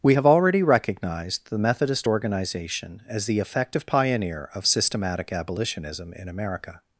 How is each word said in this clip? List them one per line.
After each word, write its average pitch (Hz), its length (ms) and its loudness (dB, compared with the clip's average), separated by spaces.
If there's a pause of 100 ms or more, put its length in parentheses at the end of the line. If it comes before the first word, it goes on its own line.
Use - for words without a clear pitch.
We 139 120 8
have 135 120 4
already 180 380 6
recognized 92 840 0
the 107 100 -4
Methodist 120 480 0
organization 95 1000 -4
as 110 180 -6
the 107 140 2
effective - 480 -2
pioneer 107 680 0
of 95 120 -8
systematic 98 680 -2
abolitionism 85 800 -6
in 90 160 -12
America. 90 540 -8 (180)